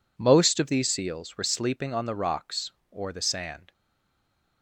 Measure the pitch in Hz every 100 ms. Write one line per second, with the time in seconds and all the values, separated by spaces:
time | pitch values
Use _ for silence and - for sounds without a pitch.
0 | _ - 120 151 175 - 147 135 127 -
1 | 92 80 87 - - - 120 127 139 117
2 | 117 104 92 76 - - - _ _ 101
3 | 98 90 - 92 85 73 87 _ _ _
4 | _ _ _ _ _ _